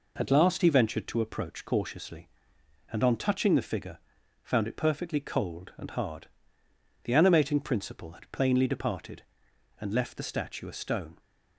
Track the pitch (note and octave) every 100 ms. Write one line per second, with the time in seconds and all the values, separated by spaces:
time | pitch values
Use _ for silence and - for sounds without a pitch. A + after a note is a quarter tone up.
0 | _ - A2+ C#3 F3 - F3 C#3+ A2+ -
1 | - A2+ A2 - E2 - - A2+ F#2+ -
2 | - E2 - _ _ _ _ _ _ A2
3 | B2 A#2 - - G3+ D3+ - G#2 F2+ E2
4 | _ _ _ _ - A#2+ G#2+ - D#3 D3
5 | E3+ D3 - C#3 F#2 E2+ F#2 - G2 -
6 | F#2+ D#2 - _ _ _ _ _ _ _
7 | - B2+ F#3 E3 C#3+ D3 - A2+ - -
8 | E2 - - - C3+ B2+ B2+ B2+ B2 F#2
9 | - F2 _ _ _ _ _ _ G#2 A2
10 | A#2+ - - B2 E2 - F#2 - - A2
11 | D#2+ D#2+ _ _ _